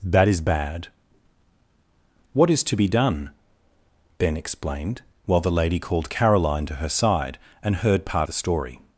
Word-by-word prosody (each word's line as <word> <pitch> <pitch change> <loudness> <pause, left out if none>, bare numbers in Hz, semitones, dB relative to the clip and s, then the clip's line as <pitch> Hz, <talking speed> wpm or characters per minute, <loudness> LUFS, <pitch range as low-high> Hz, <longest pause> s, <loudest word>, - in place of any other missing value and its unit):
That 95 +1 +5
is 95 -5 +2
bad. 80 +2 -2 1.5
What 165 +6 +6
is 160 -5 +4
to - - 0
be 105 -1 +3
done?" 90 - +1 0.9
Ben 80 - +1
explained, 80 - -6 0.2
while 90 -3 +4
the 90 - 0
lady 85 +1 +1
called 85 -1 -3
Caroline 85 -10 +2
to 75 - -8
her 80 +3 -5
side - - +1 0.2
and 105 -1 0
heard 100 0 +2
part - - -1
the - - -12
story. 65 +1 -3
85 Hz, 155 wpm, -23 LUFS, 75-105 Hz, 1.5 s, What